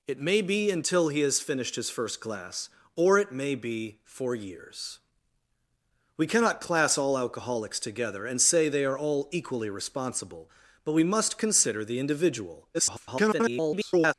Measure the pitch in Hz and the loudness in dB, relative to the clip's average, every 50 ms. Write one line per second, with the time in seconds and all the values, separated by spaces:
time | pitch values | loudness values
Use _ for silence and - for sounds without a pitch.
0 | _ - 135 131 139 165 196 214 202 175 196 214 214 208 185 165 143 - 180 180 | _ -8 -8 -4 0 2 2 2 2 2 0 0 2 0 0 0 -2 2 2 2
1 | 165 156 143 147 147 139 127 - - - 143 131 120 - - 127 110 - - - | 2 2 2 2 2 2 2 0 -2 -2 -4 -4 -4 -4 -6 -6 -6 -6 -6 -6
2 | 117 104 - - - 113 107 95 87 92 - - - - _ _ _ _ _ - | -6 -6 -6 -8 -8 -8 -8 -8 -10 -10 -10 -10 -12 -12 _ _ _ _ _ 2
3 | 170 190 196 202 202 202 131 131 139 143 139 120 107 120 113 110 110 107 107 _ | 6 6 6 6 4 0 -4 -6 -2 -2 -4 -4 -4 -6 -6 -6 -6 -8 -12 _
4 | _ - - - 131 123 123 113 101 95 87 78 - - - - - - - - | _ -20 -10 -6 -4 -4 -4 -4 -6 -12 -12 -14 -18 -16 -14 -12 -12 -12 -12 -16
5 | _ _ _ _ _ _ _ _ _ _ _ _ _ _ _ _ _ _ _ _ | _ _ _ _ _ _ _ _ _ _ _ _ _ _ _ _ _ _ _ _
6 | _ _ _ - 160 156 - 233 233 208 170 - - - 170 165 151 139 - 151 | _ _ _ -2 0 2 4 4 4 4 2 -2 -4 0 2 4 4 4 4 2
7 | 139 139 135 131 123 117 - 120 98 123 123 117 107 98 - - - 120 101 113 | 2 2 2 0 0 -2 -4 -6 -4 -4 -2 -2 -4 -4 -6 -8 -8 -6 -4 -4
8 | 120 110 98 95 104 123 127 127 - - - 170 156 151 139 143 139 135 135 139 | -4 -4 -4 -8 -8 -6 0 4 4 6 6 4 4 4 2 0 0 0 -2 -2
9 | 151 151 147 143 143 - - 175 139 - 131 120 110 104 98 98 - - _ 139 | -2 0 0 0 -2 -2 -6 -6 -4 -4 -6 -4 -4 -4 -6 -6 -8 -6 _ -4
10 | 131 127 113 - 107 92 87 82 80 _ _ _ - - _ _ _ 156 156 160 | -6 -4 -4 -6 -8 -8 -14 -16 -18 _ _ _ -20 -20 _ _ _ 2 4 4
11 | 160 175 208 220 208 - - - 226 220 202 - - 135 104 107 107 107 120 123 | 4 6 4 2 2 0 0 0 0 4 4 4 4 4 0 -4 -6 -4 -4 -4
12 | 135 143 151 143 175 170 127 117 101 85 80 - _ _ - 165 - - - - | -2 -2 -2 0 0 0 0 -2 -10 -10 -12 -16 _ _ -2 -2 -2 -2 -2 -6
13 | - - 123 131 208 220 202 156 233 233 120 123 160 151 151 185 214 - - 175 | -12 -8 0 2 2 4 4 2 2 0 0 0 0 0 0 -2 -2 2 2 4
14 | 160 160 - | 4 4 4